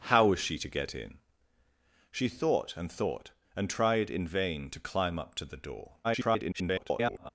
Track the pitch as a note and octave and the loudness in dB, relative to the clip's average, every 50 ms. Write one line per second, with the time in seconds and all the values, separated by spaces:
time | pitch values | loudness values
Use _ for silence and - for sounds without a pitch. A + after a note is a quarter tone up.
0 | - - B2 A2+ A2 G#2 F#2 E2 - - E2 D2 - D#2 - C#2+ C#2 - - C2 | 2 6 8 8 8 8 6 4 0 -4 -4 -4 -6 -4 -2 -4 -4 -4 -6 -10
1 | G#1+ G#1 - - _ _ _ _ _ _ _ _ _ _ _ _ _ _ _ _ | -10 -10 -14 -20 _ _ _ _ _ _ _ _ _ _ _ _ _ _ _ _
2 | _ _ - - B2+ A#2 - - D#3+ D#3+ C3 D#2 - - - D#2+ F2 E2+ - - | _ _ -4 -2 -2 -2 0 0 2 2 4 2 0 -2 -8 -8 -8 -8 -2 -2
3 | A2+ F2 B1 - - - _ _ _ _ _ F#2+ G2+ G2 - - A2+ A2+ A2+ A2+ | -2 -2 -2 -4 -10 -18 _ _ _ _ _ -4 -2 -2 0 2 4 4 4 2
4 | G#2+ - B1 F2 F2+ D#2 E2+ G2 F#2+ F2+ D#2+ D2 C#2 C#2 - D#2 - - - F#2+ | 0 0 -2 -4 -4 0 0 0 0 0 -2 -4 -8 -10 -12 -12 -12 -4 0 0
5 | F#2 F2 E2+ E2+ C#2 B1+ - - E2 C#2 D2 C#2 - C#2+ B1 G#1 - - - _ | 0 0 0 -4 -6 -6 -10 -12 -10 -10 -12 -12 -10 -10 -10 -10 -12 -16 -18 _
6 | - A#2 A2+ A#2+ A#2+ A#2 A2+ G#2+ - E2+ - - F#2 E2+ F#2 F#2 - - - - | -2 -2 -2 0 2 2 0 2 0 -4 -4 -2 -2 0 0 -2 -2 -4 -2 0
7 | A#3 - - - - - | 0 -2 -2 -6 -14 -16